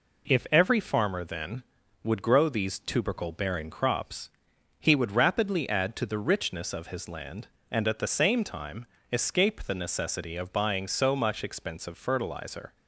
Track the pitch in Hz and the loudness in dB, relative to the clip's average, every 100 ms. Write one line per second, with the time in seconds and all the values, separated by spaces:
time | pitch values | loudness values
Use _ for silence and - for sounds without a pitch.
0 | _ _ - 131 - 156 185 233 - 131 | _ _ 2 2 6 4 6 2 2 2
1 | 104 92 85 85 78 127 - _ _ _ | 2 0 -4 -6 -6 -8 -10 _ _ _
2 | 113 107 117 131 160 117 95 - - 127 | 0 0 6 6 6 0 -2 -4 -2 -2
3 | 104 - 85 82 95 87 78 - 131 82 | 0 -4 -6 -2 -2 -2 -6 0 0 0
4 | - - - _ _ _ _ _ - 147 | -4 -12 -14 _ _ _ _ _ 2 4
5 | 117 101 147 208 196 185 131 101 95 - | 4 4 4 2 0 -2 0 0 0 -2
6 | 110 107 113 202 - 87 85 87 80 87 | -4 -2 0 0 0 -6 -6 -6 -6 -8
7 | - 82 69 90 - _ _ 117 107 110 | -8 -10 -8 -10 -12 _ _ 0 2 0
8 | 113 - 165 240 - 80 73 87 120 _ | -2 2 2 2 -2 -6 -8 -10 -12 _
9 | _ 120 - - 202 214 - - 87 - | _ -4 0 2 2 0 -6 -4 -2 -4
10 | 82 - 82 82 92 104 107 98 95 - | -4 -4 -6 -6 -4 0 0 0 -2 0
11 | 135 139 113 104 104 - 87 82 - 82 | 2 2 0 0 -8 -6 -8 -8 -10 -8
12 | - 131 95 73 - - - _ | -2 -2 -2 -6 -8 -12 -14 _